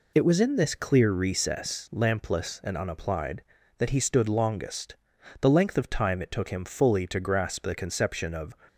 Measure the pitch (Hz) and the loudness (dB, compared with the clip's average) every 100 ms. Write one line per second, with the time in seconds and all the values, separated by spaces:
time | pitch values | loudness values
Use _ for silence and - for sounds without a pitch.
0 | _ 151 165 170 240 277 151 - - 135 | _ 2 4 4 2 2 0 -2 2 4
1 | 107 92 95 87 - 73 - - - - | 6 2 0 0 -2 -4 -6 -10 -8 -2
2 | 113 110 - 87 - - - 85 92 80 | 0 0 -2 -4 -2 -8 -8 -6 -6 -6
3 | - 90 69 - _ _ _ _ 120 135 | -4 -4 -4 -8 _ _ _ _ -2 0
4 | - 131 107 107 110 104 - - - - | 2 0 2 0 0 -2 -8 -10 -14 -20
5 | _ _ - - 135 151 202 - - - | _ _ -20 2 4 6 4 0 -2 0
6 | 104 92 87 - 98 92 92 - 135 101 | 0 -2 -4 -6 -4 -6 -8 2 4 4
7 | 90 98 92 98 90 - 92 87 90 - | 0 -4 0 -2 -2 -6 -6 -6 -6 -2
8 | 107 - 85 82 76 - _ | -2 -2 -6 -6 -10 -14 _